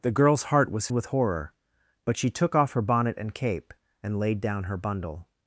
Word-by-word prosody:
The 125 - 0
girl's 140 +2 +5
heart 145 -1 +4
was 110 0 -2
with 120 -2 0
horror, 100 - -1 0.5
but 120 -1 0
she 125 - +1
took 170 +8 0
off 145 -3 +5
her 120 - 0
bonnet 120 +1 +2
and 105 0 -7
cape 120 - -4 0.3
and 105 0 -4
laid 105 -1 0
down 100 -4 -3
her 95 +1 -5
bundle. 90 -4 -6
110 Hz, 210 wpm, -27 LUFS, 100-125 Hz, 0.5 s, girl's